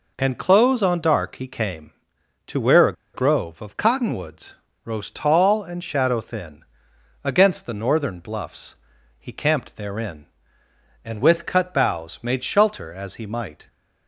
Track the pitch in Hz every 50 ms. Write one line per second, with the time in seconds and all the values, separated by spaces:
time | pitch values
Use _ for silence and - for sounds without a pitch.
0 | _ _ _ - 139 131 127 - - - 185 208 240 254 262 226 208 180 175 175
1 | 147 165 147 98 90 - - - 131 127 - - 110 101 87 80 76 76 _ _
2 | _ _ _ _ _ _ _ _ _ - - 139 113 123 147 175 156 107 90 _
3 | _ _ _ - 127 139 156 127 90 82 80 - 110 101 - - - 220 254 269
4 | 254 196 127 95 87 80 76 - - - - _ _ _ _ _ _ 117 113 107
5 | 98 - _ - - 151 156 170 185 196 214 220 185 170 175 175 170 - - 143
6 | 131 127 123 113 107 - - 104 87 78 73 - _ _ _ _ _ _ _ _
7 | _ _ _ _ - 143 127 147 190 196 175 - - - 113 104 107 123 147 160
8 | 143 110 90 87 - - 110 107 85 76 - - - - - _ _ _ _ _
9 | _ _ _ _ _ 127 - - - 147 156 131 - - _ - 107 101 101 107
10 | 113 98 82 76 76 _ _ _ _ _ _ _ _ _ _ _ _ _ _ _
11 | _ 113 113 107 117 156 170 165 - - - 180 180 - - 135 127 110 87 82
12 | 82 82 - - - 120 127 127 - - - 202 214 208 - - 87 80 85 95
13 | 98 95 - - 110 101 110 120 110 82 76 _ - _ _ _ _ _ _ _
14 | _